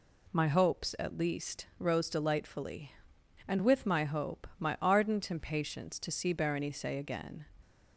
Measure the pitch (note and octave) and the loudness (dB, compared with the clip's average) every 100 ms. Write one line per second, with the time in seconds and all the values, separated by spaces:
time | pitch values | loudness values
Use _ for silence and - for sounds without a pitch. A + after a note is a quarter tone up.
0 | _ _ - E3+ D#3 D#3+ F#3 - - - | _ _ -4 2 4 6 4 2 -6 -4
1 | - D#3+ E3+ E3+ - - - - F3+ E3 | -6 -2 -2 -2 -6 -8 -12 -4 2 2
2 | D#3+ D#3+ D3+ D3+ - - C#3 - C#3+ - | 2 0 2 0 -2 -8 -6 -8 -12 -16
3 | - - _ - - F#3+ G3+ C4+ G#3+ E3 | -20 -20 _ -18 -2 2 4 4 4 2
4 | D3+ D3+ C#3+ - - - D#3+ - F3+ G3+ | 2 0 -2 -6 -12 -4 -2 2 4 4
5 | G#3+ G#3+ - E3+ - D3+ D3 - E2 - | 4 0 -2 -6 -2 -4 -4 -8 -8 -8
6 | - - F3+ E3+ D3+ C#3+ C#3+ C#3+ C#3 C#3 | -6 -2 -2 0 0 0 -4 -4 -4 -4
7 | C#3+ A2 - - D3 - - - - | -4 -6 -6 -12 -14 -20 -20 -20 -20